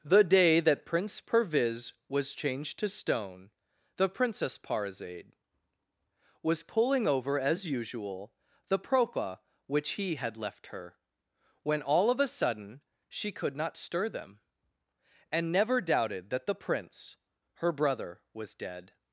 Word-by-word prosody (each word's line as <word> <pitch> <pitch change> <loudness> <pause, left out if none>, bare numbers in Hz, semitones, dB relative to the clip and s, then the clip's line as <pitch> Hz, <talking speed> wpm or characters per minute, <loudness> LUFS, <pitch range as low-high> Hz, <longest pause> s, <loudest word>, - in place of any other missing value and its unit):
The 195 +8 +8
day 175 -3 +7
that 155 -3 +3
Prince 180 +5 -1
Perviz 135 - +1 0.2
was 140 0 +1
changed 145 +1 -2
to 210 - +1
stone, 100 - -2 0.5
the 190 0 +3
Princess 220 - 0
Parizade 95 -4 -6 1.1
was 165 0 0
pulling 235 - +2
over 140 0 +1
as 160 +7 +1
usual 110 -6 -5 0.4
the 195 - +2
propa 240 - 0 0.3
which 150 +2 +1
he 190 -5 -1
had 115 -5 -5
left 105 -2 -8
her, - - -12 0.7
when 150 0 0
all 180 +12 +4
of 275 - -3
a 280 - +4
sudden 110 - -2 0.3
she 210 -1 -2
could 140 - -4
not 160 +2 -3
stir 185 +6 0
them, 100 - -11 0.9
and 165 0 0
never 220 +8 +3
doubted 110 - 0
that 130 - -3
the 200 - 0
prince, - - -5 0.4
her 170 0 0
brother, 135 - -1
was 110 -3 -8
dead. 90 0 -10
150 Hz, 140 wpm, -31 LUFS, 115-190 Hz, 1.1 s, The